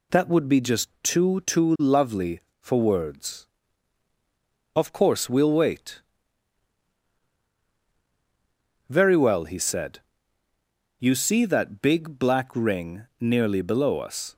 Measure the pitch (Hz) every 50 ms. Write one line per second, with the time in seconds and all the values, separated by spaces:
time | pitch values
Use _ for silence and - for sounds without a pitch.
0 | _ _ - 180 180 135 170 165 143 135 139 135 123 120 117 104 - _ _ _
1 | - - - 170 180 185 185 190 - - - 170 165 165 165 156 147 135 139 143
2 | 143 120 110 95 90 85 85 - _ _ _ _ _ - 131 123 113 107 98 87
3 | 80 76 69 - - - - - - _ _ _ _ _ _ _ _ _ _ _
4 | _ _ _ _ _ _ _ _ _ _ _ _ _ _ _ 156 156 - - -
5 | 202 175 113 - - - 120 135 147 151 151 160 160 120 80 - _ - - -
6 | _ _ _ _ _ _ _ _ _ _ _ _ _ _ _ _ _ _ _ _
7 | _ _ _ _ _ _ _ _ _ _ _ _ _ _ _ _ _ _ _ _
8 | _ _ _ _ _ _ _ _ _ _ _ _ _ _ _ _ _ - 127 165
9 | 196 190 185 160 139 117 101 87 80 78 90 87 - - - 90 78 67 - -
10 | _ _ _ _ _ _ _ _ _ _ _ _ _ _ _ _ _ _ _ _
11 | 123 127 131 127 - - 208 233 240 196 156 117 95 - 107 101 - 139 160 170
12 | 160 160 143 127 131 127 127 131 127 - - 127 113 110 98 90 85 85 85 98
13 | 117 _ _ _ 120 117 120 120 117 104 101 95 90 87 110 123 147 131 90 73
14 | 57 50 - - - - -